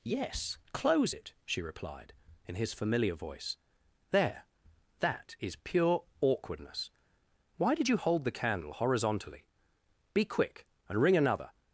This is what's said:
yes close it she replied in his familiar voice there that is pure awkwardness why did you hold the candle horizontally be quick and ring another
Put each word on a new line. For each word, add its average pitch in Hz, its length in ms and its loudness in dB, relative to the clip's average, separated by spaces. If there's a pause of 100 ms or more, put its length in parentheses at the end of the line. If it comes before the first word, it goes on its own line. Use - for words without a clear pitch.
yes - 540 -4 (160)
close 294 400 2
it - 220 -12 (120)
she - 160 -4
replied 76 520 -10 (320)
in 92 100 -8
his 110 180 -4
familiar 110 400 0
voice 78 440 -10 (540)
there 185 340 2 (540)
that - 400 -4
is 95 160 -6
pure 175 480 0 (180)
awkwardness 85 680 -2 (680)
why 220 160 2
did 320 140 0
you 247 100 4
hold 165 260 0
the 123 80 0
candle 95 400 -2
horizontally 107 760 0 (680)
be 208 100 4
quick - 420 -2 (220)
and 107 140 2
ring 180 160 6
another 113 340 2 (220)